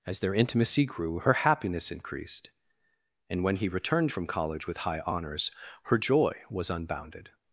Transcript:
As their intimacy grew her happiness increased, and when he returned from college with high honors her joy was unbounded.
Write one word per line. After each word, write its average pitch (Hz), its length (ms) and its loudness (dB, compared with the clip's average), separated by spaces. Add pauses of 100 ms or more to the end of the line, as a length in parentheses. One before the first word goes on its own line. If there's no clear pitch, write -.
As 95 140 -2
their 98 140 0
intimacy 117 520 4
grew 82 340 -4
her - 260 2
happiness 98 460 2
increased, - 580 -10 (800)
and 90 140 0
when 95 140 2
he 98 120 -2
returned 147 420 2
from 90 180 -4
college 78 380 -4
with 85 120 -6
high 80 280 -4
honors 82 460 -4 (320)
her - 140 2
joy 127 360 4 (160)
was 92 200 -4
unbounded. 82 640 -8 (220)